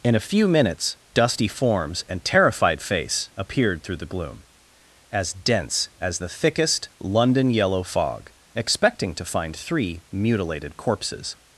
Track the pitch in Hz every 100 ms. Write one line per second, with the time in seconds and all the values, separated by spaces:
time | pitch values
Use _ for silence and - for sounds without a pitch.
0 | 123 113 - 202 208 160 110 80 - -
1 | _ 120 123 - 107 - 127 101 76 85
2 | - 90 - 185 175 - 92 78 - 92
3 | 65 - - - 95 - 113 85 - 87
4 | 82 95 73 55 - _ _ _ _ _
5 | _ 104 90 95 - 113 65 - - -
6 | 90 87 87 - 156 156 156 - - _
7 | 95 104 123 131 131 113 95 92 92 92
8 | 76 55 - _ _ - - - 226 -
9 | 101 78 92 95 82 80 - 165 95 82
10 | _ 98 113 113 85 78 73 - - 107
11 | - - - - _